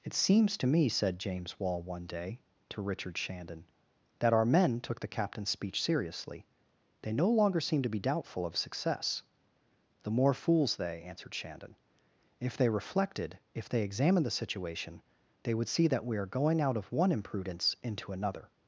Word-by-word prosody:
"It - - -9
seems 205 0 +5
to 125 - 0
me," 150 0 +5
said 95 -4 +1
James 90 -3 -6
Wall 90 -3 -2
one 90 0 -9
day 90 +7 -7 0.3
to 105 - -7
Richard 95 -3 -5
Shandon, 85 -2 -6 0.5
"that 115 -1 +4
our 110 0 +6
men 125 -2 +5
took 120 -1 -6
the - - -6
captain's 105 0 -3
speech 105 -3 -2
seriously; - - -2 0.6
they 110 - -4
no 165 - +3
longer 210 -6 +4
seem 155 -2 +1
to 125 - 0
be 110 -1 -3
doubtful - - -2
of - - -5
success." - - -1 0.8
"The 105 - -5
more 130 +5 +5
fools 155 -1 +3
they!" 85 -1 -5
answered 90 0 -12
Shandon. - - -9 0.6
"If 125 -1 -4
they 125 -3 +5
reflected, 195 - -2
if 115 -3 -8
they 115 -3 +1
examined 145 - +3
the - - -2
situation, 90 -5 -4 0.4
they 115 - -1
would 115 +1 -1
see 165 -1 +4
that 130 -5 0
we 115 -3 -2
are 100 -1 -3
going 150 +9 +2
out 135 -5 +2
of 105 - -7
one 180 +3 +4
imprudence 95 - -1
into 105 -4 -6
another." 95 +1 -5
110 Hz, 180 wpm, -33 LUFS, 95-140 Hz, 0.8 s, our